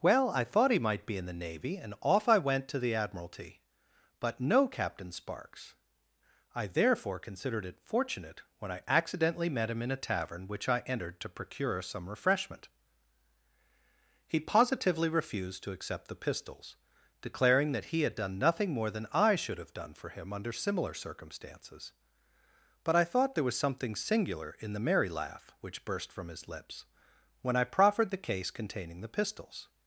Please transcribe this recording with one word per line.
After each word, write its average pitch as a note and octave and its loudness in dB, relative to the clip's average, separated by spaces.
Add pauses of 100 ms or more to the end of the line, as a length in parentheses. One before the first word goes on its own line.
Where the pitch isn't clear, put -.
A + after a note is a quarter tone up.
Well, B3 6
I B2+ 2
thought B3 4
he G#3 4
might G#2+ 0
be G#2 -2
in F2+ -4
the F2+ -6
Navy, E2+ -6
and A#2 -10
off F3 4
I A3+ 6
went C3+ 2
to C#3 -2
the A#2+ 2
Admiralty; F2+ -6 (580)
but A#2 -2
no A3 6
Captain F#2 -4
Sparks! - -12 (800)
I A#2 -2
therefore G#2 2
considered G#2+ -4
it F2+ -10
fortunate G#3+ -2 (160)
when G2 -6
I F2+ -6
accidentally E3 0
met A#2 0
him A#2 -2
in B2 -2
a C3 -2
tavern F2+ -4
which G#2 -4
I A#2+ 2
entered A2 -4
to - -8
procure A2 -4
some F2+ -8
refreshment. - -2 (1600)
He - 0
positively E3 2
refused G2+ -2
to G2 -4
accept - -6
the F2 -8
pistols, - -6 (440)
declaring C3+ 4
that G#2+ -4
he E3 0
had B2 0
done F#2+ -4
nothing E3+ 4
more A2+ 0
than A2 -6
I G3+ 4
should - -4
have E2+ -12
done D#2+ -10
for - -12
him F#2+ -8
under G2+ -4
similar F3 -2
circumstances. - -12 (920)
But D#3+ 4
I E3+ 8
thought C4 2
there C3 2
was - -4
something B2 0
singular F#2+ 0
in G#2 -6
the G#2+ -2
merry D3+ 2
laugh D2+ -6
which - -10
burst F#2 -4
from F2 -8
his E2 -12
lips, - -12 (560)
when B2 0
I B2 6
proffered G3+ 6
the - -6
case F#2+ -2
containing F2+ -6
the G#2+ -8
pistols. - -6 (160)